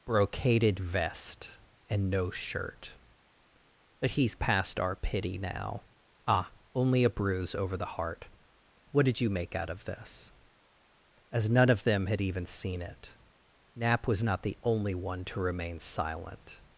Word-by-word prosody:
Brocaded 110 -1 +3
vest 95 -1 -1 0.3
and 100 -2 0
no 95 -1 0
shirt; - - -6 1.1
but - - +1
he's - - +3
past - - +2
our 95 +1 0
pity 95 -1 -4
now. 95 -1 -6 0.4
Ah, - - +3 0.2
only 130 -1 +4
a 120 - +7
bruise 95 -4 -1
over 95 -1 -2
the - - -6
heart. - - -5 0.7
What 145 -1 +5
did 125 -3 +2
you 115 -4 +2
make 90 -2 -4
out - - -3
of - - -11
this?" - - -4 1.0
As 110 -2 +1
none 125 +1 +8
of 110 -6 +5
them 100 -3 +3
had 105 0 0
even 95 -2 -2
seen 90 0 0
it, 85 - -12 0.6
Knapp 120 0 +1
was 115 -3 +2
not 95 -5 0
the 105 -1 -3
only 105 -4 +1
one 90 0 -5
to 100 +1 -5
remain 85 -2 -3
silent. 80 +1 -3
100 Hz, 150 wpm, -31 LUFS, 90-115 Hz, 1.1 s, none